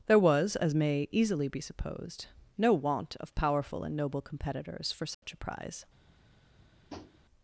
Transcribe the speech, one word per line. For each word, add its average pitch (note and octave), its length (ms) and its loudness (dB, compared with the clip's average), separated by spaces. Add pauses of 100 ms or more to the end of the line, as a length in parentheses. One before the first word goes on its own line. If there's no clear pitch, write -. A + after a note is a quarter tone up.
There G#3+ 120 8
was, E3+ 360 4
as D#3+ 180 2
may D3 380 2
easily G3+ 360 0
be C#3 140 -6
supposed, - 640 -10 (300)
no A3+ 160 6
want C#3+ 480 0
of - 140 -10
powerful D3 500 0
and D#3 120 -4
noble C#3 260 -2
competitors D3+ 720 -8
for - 140 -8
such - 260 -12
a - 40 -18
prize. - 480 -10 (1600)